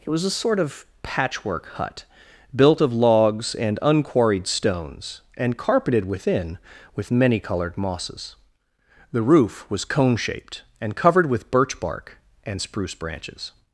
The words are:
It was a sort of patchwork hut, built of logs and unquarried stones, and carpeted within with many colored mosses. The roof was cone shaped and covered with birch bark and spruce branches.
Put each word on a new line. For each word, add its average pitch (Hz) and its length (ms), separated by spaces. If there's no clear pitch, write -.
It - 60
was 160 140
a 196 80
sort 220 280
of 151 260
patchwork - 640
hut, - 380
built 143 260
of 131 140
logs 110 600
and 107 280
unquarried 120 680
stones, - 760
and 123 220
carpeted 131 480
within 92 520
with - 160
many 123 260
colored 87 380
mosses. - 600
The 117 100
roof 123 480
was 101 140
cone 131 320
shaped - 460
and 107 160
covered 170 320
with 120 220
birch 131 300
bark - 380
and 98 180
spruce 95 320
branches. - 580